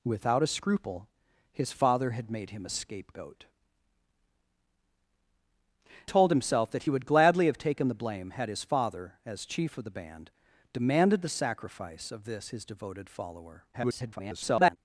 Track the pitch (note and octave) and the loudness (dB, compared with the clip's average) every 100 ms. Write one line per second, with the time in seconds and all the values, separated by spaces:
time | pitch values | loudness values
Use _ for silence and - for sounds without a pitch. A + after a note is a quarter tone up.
0 | B2 G#2+ A#2+ B2 D#3 - G3 G3+ G2+ F2+ | -2 0 2 4 2 0 0 0 -2 -10
1 | G2+ _ _ _ _ - B2+ - C3 B2 | -12 _ _ _ _ -6 -4 2 4 4
2 | C3 A2+ A2+ A2+ F#2 G#2+ F#2 - - G2+ | 0 -4 -6 -8 -8 -10 -8 -8 -8 -12
3 | - - D2+ - - _ _ _ _ _ | -12 -14 -14 -14 -20 _ _ _ _ _
4 | _ _ _ _ _ _ _ _ _ _ | _ _ _ _ _ _ _ _ _ _
5 | _ _ _ _ _ _ _ _ _ - | _ _ _ _ _ _ _ _ _ -20
6 | - G3 F#3 D3 - B2 A2+ C3+ - C3+ | 0 4 6 4 2 0 0 -2 -2 -4
7 | B2 D3+ E3 F3 E3 B2+ D3+ C#3+ C3 G#2+ | 2 6 6 6 2 2 -4 0 -2 0
8 | A#2 G2+ F#2 - A2+ G2+ - C#3 A2+ F2+ | -6 -6 -8 -6 -6 -6 -2 0 0 -4
9 | F#2 _ A#2+ G2+ - - E3 - A2 F#2+ | -14 _ -12 -12 -8 -4 -4 -6 -10 -12
10 | D#2+ D#2+ D#2 _ _ _ _ - B2 D3+ | -14 -16 -18 _ _ _ _ -2 2 6
11 | F#3+ G3+ E3+ - C3 A2+ G#2 - F2 D#2+ | 6 4 0 -4 -4 -4 -10 -12 -12 -12
12 | - A2+ G#2 G#2+ - A2+ - G#2 G2+ F#2+ | -12 -12 -10 -10 -10 -12 -12 -12 -10 -12
13 | F#2+ - F2+ E2+ E2 E2 _ - B2 - | -12 -10 -10 -10 -16 -20 _ -4 -2 -2
14 | A#2+ - G2 - - F#3+ F3+ - | -10 -10 -10 -8 0 6 6 6